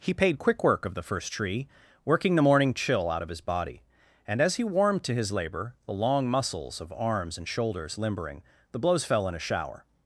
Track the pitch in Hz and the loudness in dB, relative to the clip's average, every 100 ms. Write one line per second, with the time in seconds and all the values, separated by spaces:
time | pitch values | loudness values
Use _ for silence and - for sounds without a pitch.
0 | - 185 190 139 - 233 156 101 98 90 | -2 2 2 4 0 2 2 2 0 -6
1 | - 92 - - 101 107 139 - - _ | -4 -6 -4 -4 -4 -4 -6 -16 -20 _
2 | - 160 196 170 143 139 135 117 - 113 | 0 2 4 6 6 6 4 0 0 0
3 | 85 82 85 85 - 87 80 62 _ _ | 0 -2 -4 -6 -4 -2 -4 -10 _ _
4 | _ _ - 110 170 180 226 180 202 196 | _ _ -4 2 2 2 0 4 4 2
5 | - 123 104 98 80 85 113 - - 98 | 0 -2 0 -2 -2 -6 -8 -10 -8 -2
6 | 117 139 127 131 - 90 65 - 85 - | 0 2 2 0 0 -6 -8 -10 -10 -4
7 | 113 107 85 85 85 - 113 90 76 - | -2 0 -4 -8 -6 -2 -2 -2 -8 -4
8 | 107 92 78 71 - _ _ 123 165 175 | -2 -2 -6 -10 -16 _ _ -2 2 2
9 | - 113 95 82 - 95 73 52 _ _ | 2 0 0 -4 -2 -2 -2 -10 _ _